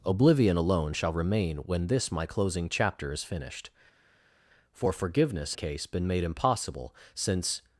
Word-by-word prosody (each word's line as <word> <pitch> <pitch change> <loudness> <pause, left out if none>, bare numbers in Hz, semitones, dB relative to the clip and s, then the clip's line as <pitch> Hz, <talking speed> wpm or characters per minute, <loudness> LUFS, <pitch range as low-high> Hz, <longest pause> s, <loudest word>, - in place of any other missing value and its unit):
Oblivion 110 - +6
alone 85 -3 +1
shall 85 +2 -1
remain 85 -1 0
when 85 +3 -3
this 130 0 +1
my 80 -2 -2
closing 90 -3 -2
chapter 75 -3 0
is 75 - -4
finished; - - -9 1.0
for - - 0
forgiveness 95 - 0
case 75 -2 -5
been 90 0 -3
made 90 -1 0
impossible, 80 -6 -1 0.2
since. 90 -2 -1
85 Hz, 140 wpm, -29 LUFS, 80-95 Hz, 1.0 s, Oblivion